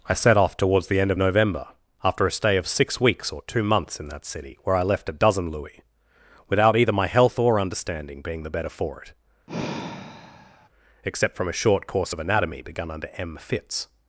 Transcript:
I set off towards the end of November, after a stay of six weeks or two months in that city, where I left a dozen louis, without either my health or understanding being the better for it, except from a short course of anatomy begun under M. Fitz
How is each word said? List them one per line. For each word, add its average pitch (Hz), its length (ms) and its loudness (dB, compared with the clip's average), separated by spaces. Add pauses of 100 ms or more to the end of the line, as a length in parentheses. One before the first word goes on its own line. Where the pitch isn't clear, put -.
I 95 40 2
set 110 240 6
off 95 200 4
towards 95 300 2
the 95 120 2
end 98 120 2
of 90 80 0
November, 95 500 2 (360)
after 95 220 2
a 90 60 0
stay 101 240 0
of 90 120 0
six - 340 -2
weeks - 300 0
or 73 120 -12
two 113 200 -2
months 104 360 0
in 95 80 -12
that 78 180 -14
city, - 380 -14
where 95 120 0
I 90 80 0
left 95 260 0
a 76 80 -12
dozen 95 340 2
louis, 76 300 -12 (680)
without 110 300 4
either 107 160 4
my 95 140 0
health 123 300 4
or 117 220 2
understanding 78 640 -6
being 82 220 -8
the 78 60 -8
better 80 200 -6
for - 320 -6
it, - 100 -20 (1900)
except - 320 -2
from 87 140 -2
a 85 40 -4
short - 320 2
course - 280 -2
of 80 80 -6
anatomy 82 420 -2
begun 82 300 -10
under 78 260 -10
M. 85 200 -10
Fitz - 500 -8 (220)